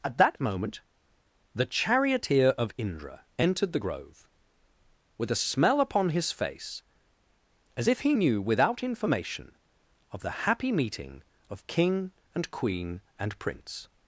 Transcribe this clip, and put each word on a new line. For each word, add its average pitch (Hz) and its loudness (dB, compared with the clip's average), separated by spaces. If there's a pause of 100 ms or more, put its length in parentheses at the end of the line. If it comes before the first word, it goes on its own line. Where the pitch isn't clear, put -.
At 135 -4
that 214 4
moment 98 -4 (720)
the 123 0
charioteer 240 2
of 120 0
Indra 78 -6 (140)
entered 180 2
the - 0
grove 71 -6 (920)
with 113 -2
a 120 2
smell 202 2
upon 190 2
his 165 0
face, - -6 (920)
as 117 0
if 247 4
he 294 2
knew 165 4
without 113 2
information 170 -4 (580)
of 104 -10
the 95 -4
happy 233 -2
meeting 71 -4 (280)
of - -12
king 185 0 (220)
and - -4
queen 90 -4 (180)
and 104 -4
prince. - -8 (200)